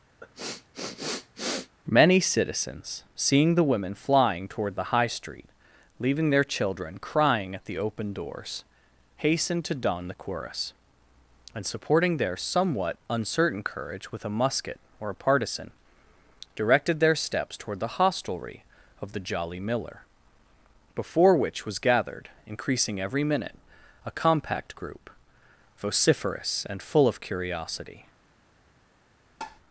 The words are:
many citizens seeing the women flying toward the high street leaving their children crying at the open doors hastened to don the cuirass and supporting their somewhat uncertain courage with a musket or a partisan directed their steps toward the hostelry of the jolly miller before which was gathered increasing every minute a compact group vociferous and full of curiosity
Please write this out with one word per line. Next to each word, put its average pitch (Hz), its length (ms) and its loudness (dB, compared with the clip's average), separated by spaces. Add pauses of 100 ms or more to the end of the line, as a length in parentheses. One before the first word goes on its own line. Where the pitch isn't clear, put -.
(1900)
many 160 300 8
citizens - 840 -2 (100)
seeing 156 400 4
the 170 80 4
women 104 320 0
flying 107 540 2
toward 101 260 -4
the 92 160 -4
high 120 160 4
street - 380 -10 (560)
leaving 143 300 2
their 139 120 6
children 92 580 -4
crying 113 540 2
at 95 100 -12
the 87 140 -6
open 104 340 -4
doors - 520 -8 (540)
hastened 165 460 0
to 160 100 -4
don 92 340 -2
the 92 60 -8
cuirass - 580 -8 (840)
and 104 100 -8
supporting 165 520 2
their 95 180 0
somewhat 123 640 0 (140)
uncertain 117 500 0
courage 82 500 -8
with - 140 -10
a 107 60 -2
musket 120 480 0 (200)
or 104 120 -4
a 95 40 -6
partisan 110 580 0 (840)
directed 143 440 4
their 160 140 6
steps - 400 -4
toward 101 260 -8
the 113 180 -4
hostelry 92 680 -2 (380)
of 98 100 -10
the 104 80 -6
jolly 90 380 -4
miller 104 480 -6 (880)
before 170 420 6
which 101 300 -2
was 104 120 -6
gathered - 500 2 (180)
increasing 110 520 -2
every 117 260 -2
minute 139 340 -2 (480)
a - 40 -6
compact - 640 0
group - 360 -12 (680)
vociferous - 880 0
and 101 140 -8
full 143 260 6
of - 140 0
curiosity 90 840 -6 (1600)